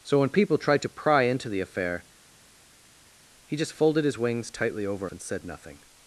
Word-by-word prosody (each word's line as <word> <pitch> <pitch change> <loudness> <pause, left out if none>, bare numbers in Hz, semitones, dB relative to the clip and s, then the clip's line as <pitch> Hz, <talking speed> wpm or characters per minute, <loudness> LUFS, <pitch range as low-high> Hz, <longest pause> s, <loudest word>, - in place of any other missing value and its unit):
So 140 - +3
when 135 -1 +3
people 185 -1 +4
tried 145 -1 +3
to - - -3
pry 150 -4 +4
into 125 0 0
the 100 -3 -3
affair, 90 -1 -4 1.4
he 150 - -5
just 160 0 -3
folded 155 0 +3
his 135 -6 0
wings 120 -1 -2
tightly 110 -3 -3
over 100 -1 -5
and - - -15
said - - -7
nothing. - - -14
125 Hz, 190 wpm, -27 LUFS, 105-150 Hz, 1.4 s, people